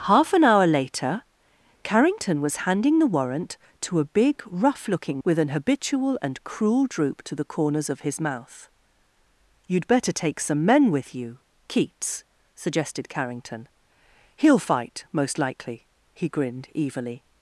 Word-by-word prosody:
Half 315 +7 +5
an 360 -4 +7
hour 210 -8 +8
later, 145 -6 0 0.6
Carrington 220 - +2
was 145 0 -2
handing 210 +13 +3
the 315 -4 +4
warrant 135 +3 -3 0.2
to 175 -3 -1
a 150 - +1
big, 235 - +2
rough 240 +8 0
looking 155 -8 -4
with 165 -2 +2
an 155 - +2
habitual 265 - -1
and 135 -2 -6
cruel 230 +5 +1
droop 150 - -3
to - - -9
the 150 -1 -6
corners 150 -1 -1
of 140 - -5
his 145 0 -4
mouth. 140 -7 -7 1.0
"You'd 180 -3 -1
better 240 -6 +3
take 160 -4 -3
some 150 0 0
men 250 +3 +6
with 135 -1 -3
you, 120 0 -10 0.3
Keats," - - -2 0.3
suggested - - -4
Carrington. 120 -1 -8 0.7
"He'll 290 -5 +6
fight, 120 -2 -3
most 145 -2 -2
likely," 130 -4 -5 0.3
he 170 -4 -4
grinned, 130 -3 -5
evilly. 130 -4 -5
155 Hz, 150 wpm, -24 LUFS, 135-225 Hz, 1.0 s, hour